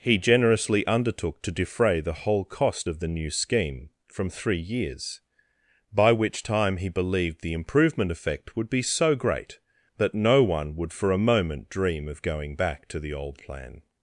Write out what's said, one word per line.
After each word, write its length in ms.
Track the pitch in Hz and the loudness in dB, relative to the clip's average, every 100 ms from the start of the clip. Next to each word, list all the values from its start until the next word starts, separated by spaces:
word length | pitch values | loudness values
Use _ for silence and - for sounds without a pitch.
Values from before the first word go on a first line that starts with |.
He 140 | 123 107 | 4 2
generously 640 | 117 123 117 110 - 104 - | 6 6 6 4 4 2 4
undertook 560 | 117 120 - 85 - | 2 2 -2 -6 -4
to 80 | - | -6
defray 500 | 85 90 - 113 85 | -4 -4 2 2 2
the 240 | 78 78 | -2 -4
whole 180 | 104 104 | 0 0
cost 460 | 95 - 131 - - | -2 -2 -2 0 -6
of 140 | 80 | -4
the 80 | 82 | -4
new 200 | 82 78 | -4 -4
scheme 600 | - - 117 78 65 71 _ _ | -6 -2 0 0 -6 -14 _ _
from 220 | - 92 | -6 -6
three 280 | - 117 87 | -4 -2 -2
years, 640 | 85 123 78 65 - - _ _ _ _ _ _ _ | -2 -4 -4 -6 -12 -14 _ _ _ _ _ _ _
by 220 | 104 110 | 4 4
which 280 | 113 110 - | 6 0 -2
time 360 | - 107 101 92 | -2 0 0 0
he 100 | 95 | -2
believed 540 | 90 92 95 87 78 | -2 0 0 0 -4
the 100 | 82 | -6
improvement 580 | 80 85 139 160 - 92 | -4 0 2 4 2 -2
effect 460 | 82 - 73 - | -2 -4 -4 -6
would 140 | - 113 | -6 -2
be 120 | 127 | -2
so 360 | - - 160 139 | -2 0 0 2
great 420 | 120 69 - - _ _ _ - | 0 -2 -6 -20 _ _ _ -2
that 180 | 104 | -2
no 260 | 107 110 135 | 2 4 6
one 360 | 113 80 73 78 | 4 2 -2 -6
would 160 | 82 | -8
for 180 | - 98 | -2 0
a 60 | 92 | 2
moment 520 | 113 117 85 71 - | 4 2 2 -6 -8
dream 380 | 95 92 80 76 | -2 -2 -2 -6
of 140 | 73 | -6
going 340 | 87 78 73 | -6 -4 -6
back 320 | 73 87 73 _ | -4 -4 -4 _
to 140 | 82 | -8
the 120 | 76 | -8
old 260 | 71 71 69 | -8 -10 -12
plan. 420 | - 69 64 69 _ _ | -14 -14 -14 -18 _ _